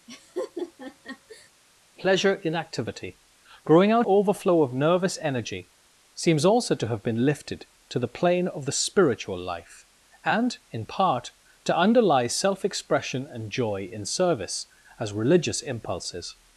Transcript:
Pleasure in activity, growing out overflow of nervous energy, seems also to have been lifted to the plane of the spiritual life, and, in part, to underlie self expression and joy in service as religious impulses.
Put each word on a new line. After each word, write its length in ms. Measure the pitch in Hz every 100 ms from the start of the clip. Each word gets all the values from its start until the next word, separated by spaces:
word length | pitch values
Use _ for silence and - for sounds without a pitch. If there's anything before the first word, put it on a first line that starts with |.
| - 254 - 359 - 349 349 - 262 - 240 247 _ 440 _ _ _ _ _ -
Pleasure 360 | 180 190 196 190
in 120 | -
activity, 640 | 165 151 - 110 - 95 - _ _ _ -
growing 260 | - 160 202
out 160 | 226
overflow 600 | 226 208 202 190 190 170
of 100 | 135
nervous 460 | 127 151 180 180 -
energy, 500 | 156 127 110 - - _ _ _ _
seems 320 | - 175 156 170
also 280 | 240 -
to 120 | 151 110
have 160 | 117
been 240 | 123 113 135
lifted 400 | 147 - 90 - _ _
to 80 | 123
the 100 | 120
plane 400 | - 175 180 180
of 160 | 151
the 80 | 135
spiritual 680 | - - - 165 110 - 90
life, 460 | 90 85 - - _ _ _ _
and, 320 | - 185 247 - _
in 160 | 117 107
part, 460 | - 185 127 - _ _ _
to 140 | - 156
underlie 480 | 190 240 208 135 120
self 380 | - 196 196
expression 640 | 196 - - 147 - 131 143
and 200 | 123 107
joy 360 | 117 113 98 98
in 140 | 107 98
service 600 | - 180 135 87 - - _ _ -
as 140 | 110
religious 480 | 101 117 175 127 95
impulses. 800 | 143 117 - 90 - 90 - - _